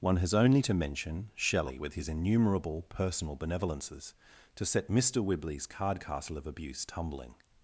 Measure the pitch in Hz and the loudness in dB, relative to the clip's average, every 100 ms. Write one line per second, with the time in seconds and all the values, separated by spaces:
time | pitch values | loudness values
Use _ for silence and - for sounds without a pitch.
0 | 92 92 90 104 123 139 127 92 73 71 | 4 4 4 6 8 6 4 2 0 -4
1 | 85 82 107 - - 95 73 65 73 87 | -6 -6 -8 -4 0 0 0 -4 -6 -6
2 | - 78 92 117 110 95 80 78 - - | -4 0 4 6 6 4 0 -6 -8 -4
3 | 95 - 78 71 80 87 92 73 - 69 | -2 -2 -6 -4 -4 -2 -2 -4 -8 -12
4 | - _ - - _ - 101 110 - 107 | -16 _ -20 -20 _ -6 -2 0 2 2
5 | 123 127 98 87 78 71 - - 98 95 | 4 2 0 0 -2 -8 -10 -4 -2 -2
6 | - 71 - 76 76 71 73 65 - - | -4 -6 -6 -8 -8 -8 -10 -8 -8 -6
7 | 85 69 62 52 _ _ | -6 -6 -12 -18 _ _